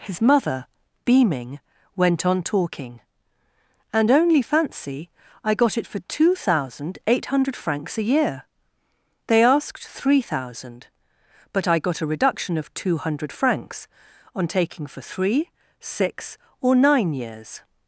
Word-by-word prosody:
His 190 -4 -8
mother, 230 - +3 0.4
beaming, 155 - +3 0.4
went 180 -2 +2
on 185 0 +2
talking: 160 - -3 0.9
"And 220 0 +3
only 310 +2 +5
fancy, 230 - -2 0.3
I 215 0 +1
got 235 -1 +2
it 230 - -4
for 200 - -6
two 320 - +2
thousand 155 - -2
eight 245 - +2
hundred 270 -1 0
francs 150 +7 -5
a - - 0
year. 285 +8 0 0.8
They 225 -1 +5
asked 275 +5 +2
three 280 0 +1
thousand, 125 - -8 0.6
but 195 -2 -2
I 165 -2 +3
got 175 0 -3
a 160 - -2
reduction 175 - 0
of 155 0 -6
two 175 -4 -1
hundred 150 -1 -5
francs 260 -1 -2 0.5
on 180 -3 0
taking 165 -4 -3
for 130 - -13
three, 205 - -2 0.3
six, - - -4 0.2
or 255 0 +4
nine 260 - +4
years. 115 -4 -9
185 Hz, 140 wpm, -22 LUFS, -, 0.9 s, only